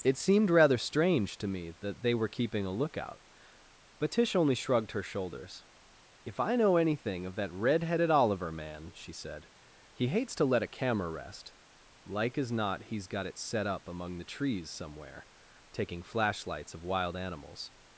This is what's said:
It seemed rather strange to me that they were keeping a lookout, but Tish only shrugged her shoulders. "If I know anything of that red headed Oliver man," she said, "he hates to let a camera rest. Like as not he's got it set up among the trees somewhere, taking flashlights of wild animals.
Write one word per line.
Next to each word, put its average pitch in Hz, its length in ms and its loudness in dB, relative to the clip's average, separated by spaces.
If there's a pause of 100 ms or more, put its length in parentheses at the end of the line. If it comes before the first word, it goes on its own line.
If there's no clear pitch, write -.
It 131 140 4
seemed 202 320 6
rather 156 280 8
strange 151 600 2
to 101 100 -4
me 87 340 -4
that 101 200 -6
they 120 140 2
were 113 120 2
keeping 107 380 -2
a 92 80 -2
lookout, 113 480 -4 (800)
but 208 120 0
Tish 233 260 2
only 147 200 6
shrugged 113 360 0
her 98 120 -2
shoulders. 92 640 -8 (580)
"If 110 160 -8
I 180 160 0
know 202 220 6
anything 117 480 0
of 92 100 -8
that 98 160 -2
red 131 320 2
headed 165 260 0
Oliver 104 400 4
man," 78 440 -10
she - 180 -16
said, 76 360 -12 (460)
"he 123 140 -2
hates 220 300 -2
to 165 80 2
let 127 180 4
a 95 60 -4
camera 107 420 -2
rest. - 440 -12 (500)
Like 107 340 -2
as 123 140 -2
not 104 320 0
he's 101 240 -6
got 98 180 -4
it - 120 -8
set 104 280 -2
up 95 220 -4
among 90 300 -6
the 85 60 -8
trees 104 460 -4
somewhere, 76 560 -12 (460)
taking 90 320 -6
flashlights 98 680 -4
of 85 100 -14
wild 90 320 -2
animals. 90 560 -10 (240)